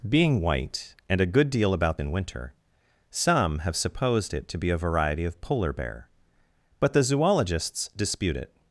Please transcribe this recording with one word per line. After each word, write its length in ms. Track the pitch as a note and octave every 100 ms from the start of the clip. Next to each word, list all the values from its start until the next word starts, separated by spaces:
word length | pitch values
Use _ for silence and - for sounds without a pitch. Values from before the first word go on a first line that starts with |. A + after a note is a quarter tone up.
| G#2+
Being 340 | D3 E3+ B2
white 540 | E2 C#2 C2+ - - - _
and 140 | F#2
a 60 | F#2
good 220 | A#2 D3
deal 240 | C3 G#2
about 260 | F#2 E2 D#2+
in 120 | D2
winter, 420 | F2+ F2+ B1 B1 _ _ _ _ _ _
some 500 | - - E3 F2+ D2+
have 160 | D#2
supposed 580 | E2+ - - B2+ A2+ -
it 140 | C2+ -
to 100 | F2+
be 100 | F2+
a 80 | E2+
variety 480 | F2 E2 D#2 D2+
of 160 | E2+ -
polar 320 | - C#3 E2+
bear, 360 | C2 A#1+ A1 - _ _ _ _ _ _ _
but 140 | C#3+
the 100 | D3
zoologists 880 | B2 C#3+ E3+ F#3+ F#2+ E2 - - - G#2
dispute 400 | G#2 - F#2 C2+
it. 160 | - _ _